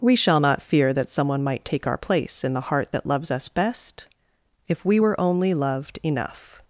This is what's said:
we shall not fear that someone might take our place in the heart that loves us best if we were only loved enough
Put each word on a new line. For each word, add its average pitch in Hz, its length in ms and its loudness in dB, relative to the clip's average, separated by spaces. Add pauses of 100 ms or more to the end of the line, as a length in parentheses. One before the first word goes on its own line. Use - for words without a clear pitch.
we 247 140 6
shall 170 240 4
not 143 240 2
fear 135 300 2
that 131 160 -2
someone 139 340 0
might 135 200 -4
take - 220 -4
our 131 120 0
place - 460 -2
in 131 120 -2
the 127 80 -4
heart - 320 -2
that - 140 -4
loves 143 260 -2
us 127 160 -2
best - 580 -4 (640)
if - 180 -4
we 214 140 4
were 214 200 2
only 180 360 2
loved 139 500 -2
enough - 640 -4